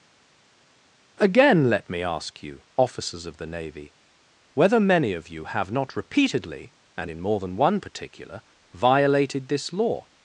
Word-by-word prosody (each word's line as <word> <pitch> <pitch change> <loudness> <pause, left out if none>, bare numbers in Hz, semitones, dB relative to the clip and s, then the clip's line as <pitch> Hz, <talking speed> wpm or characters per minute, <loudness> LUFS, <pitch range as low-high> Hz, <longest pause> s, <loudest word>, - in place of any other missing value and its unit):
Again 210 - +6
let 100 -5 -1
me 90 -1 -5
ask 85 -3 -7
you, 70 -2 -15
officers 85 -1 -2
of 85 - -14
the - - -11
Navy, 80 -3 -12 0.6
whether 235 +5 +5
many 185 -7 +3
of 85 0 -11
you 80 -2 -13
have 95 -2 -5
not 135 +1 -4
repeatedly, 275 -3 -2 0.2
and 85 +1 -8
in 80 0 -12
more 105 +2 -1
than 95 -1 -9
one 165 +9 +2
particular, - - -15 0.3
violated 140 +1 +2
this 145 +3 -3
law? 225 +5 -3
125 Hz, 145 wpm, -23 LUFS, -, 0.6 s, Again